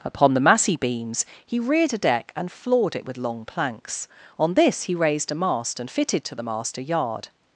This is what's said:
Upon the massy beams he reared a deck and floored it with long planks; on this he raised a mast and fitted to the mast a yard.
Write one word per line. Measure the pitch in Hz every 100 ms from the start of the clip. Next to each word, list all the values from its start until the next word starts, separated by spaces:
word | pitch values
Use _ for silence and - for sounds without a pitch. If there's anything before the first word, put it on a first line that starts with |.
Upon | - - 143
the | 131
massy | 143 - -
beams | 165 123 120 117 117 - -
he | _ 240
reared | 233 311 320
a | 214
deck | 165 120 -
and | - 175
floored | - 247 247 190
it | -
with | - 123
long | 123 117
planks; | 110 - 143 110 - - - - - -
on | 160
this | 190 330 -
he | -
raised | 170 160 151 -
a |
mast | 156 185 123 117 -
and | 127
fitted | - 294 170
to | -
the | 120
mast | 117 110 117 -
a |
yard. | 135 165 123 110 - _ _